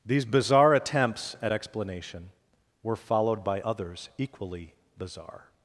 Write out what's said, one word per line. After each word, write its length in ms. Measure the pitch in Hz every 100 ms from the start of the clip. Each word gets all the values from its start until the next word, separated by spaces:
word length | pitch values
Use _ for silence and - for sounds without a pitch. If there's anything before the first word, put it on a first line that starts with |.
These 200 | 107 139
bizarre 480 | 113 135 117 139 151
attempts 640 | 143 - 147 123 107 - -
at 120 | 113
explanation 800 | 107 - 110 98 90 - 87 87 _ _ _ _ _
were 120 | 113
followed 480 | 110 - 110 110 110
by 180 | 98 98
others 500 | 110 113 87 87 - -
equally 560 | 135 - 95 87 82 _ _ -
bizarre. 480 | 92 - 80 - - _